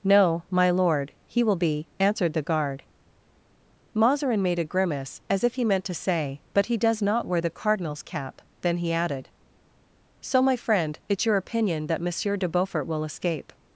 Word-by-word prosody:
"No, 190 -4 +5
my 180 -1 +4
lord, 165 -6 +1
he 240 - +1
will 215 -3 +3
be," 160 -3 -1
answered 195 -4 +2
the 160 - 0
guard. 150 -3 -1 1.1
Mazarin 240 0 +3
made 180 -2 +1
a 170 - 0
grimace, 155 -6 -2
as 195 +2 +1
if 240 -1 +2
he 250 -2 0
meant 195 -3 +1
to 185 - -3
say, 155 -6 -2
"But 200 0 +3
he 235 -1 +1
does 225 0 +2
not 210 +3 +1
wear 175 -2 +1
the 170 - 0
cardinal's 170 -4 -2
cap;" 135 -1 -7 0.2
then 175 -1 +1
he 170 -1 -1
added: 165 -6 -2 0.9
"So, 260 - +2
my 260 0 +4
friend, 185 -11 0
it's 200 +1 +1
your 215 -3 +4
opinion 190 -6 -1
that 165 0 -1
Monsieur 180 +4 -1
de 190 -2 -1
Beaufort 180 +3 -1
will 155 -1 -2
escape?" 155 +1 -4
180 Hz, 185 wpm, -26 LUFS, 160-205 Hz, 1.1 s, No